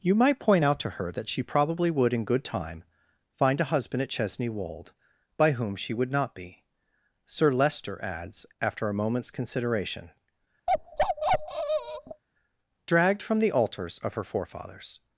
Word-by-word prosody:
You 185 +2 +4
might 255 +4 +5
point 195 -9 +5
out 145 0 +3
to - - -2
her 90 -2 -6
that 110 - -7
she 130 - 0
probably 165 +6 +1
would, 125 -6 +2
in 115 -2 0
good 125 +5 0
time, 80 -1 -6 0.5
find 135 +1 +2
a 155 -5 +1
husband 135 -3 0
at 135 - -4
Chesney 115 +2 0
Wold 95 -8 -8 0.4
by 155 0 +6
whom 120 -6 -3
she 100 +4 -4
would 125 +3 -1
not 140 -3 0
be" 90 0 -15 0.6
Sir 155 -2 +4
Leicester 135 -6 +1
adds, 90 +1 -4 0.2
after 110 - -1
a 105 - -2
moment's 110 +4 -1
consideration, 120 -5 -2 2.8
"dragged 180 +4 +4
from 220 -1 +1
the 220 -1 +4
altars 100 - 0
of - - -4
her - - -4
forefathers." - - -5
125 Hz, 155 wpm, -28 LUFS, 105-150 Hz, 2.8 s, by